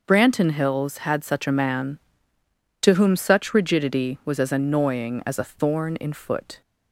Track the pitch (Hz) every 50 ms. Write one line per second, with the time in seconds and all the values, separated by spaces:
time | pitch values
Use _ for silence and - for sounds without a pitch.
0 | _ - 190 202 226 262 247 - 180 160 147 147 139 139 135 135 139 143 - -
1 | - 156 151 147 - - 147 139 - 143 139 139 135 135 131 131 135 135 147 -
2 | _ _ _ _ _ _ _ _ _ _ _ _ _ _ _ _ - 202 185 175
3 | 208 196 185 180 - - 196 202 - - - 220 185 - 175 160 143 135 131 135
4 | 127 127 131 - _ 151 147 143 131 131 143 135 139 143 147 147 143 139 127 123
5 | 117 117 123 120 - - 135 - 107 - _ _ 151 147 151 160 160 160 165 -
6 | - 151 147 - - - 107 - - - - - _ _ _ _ _ _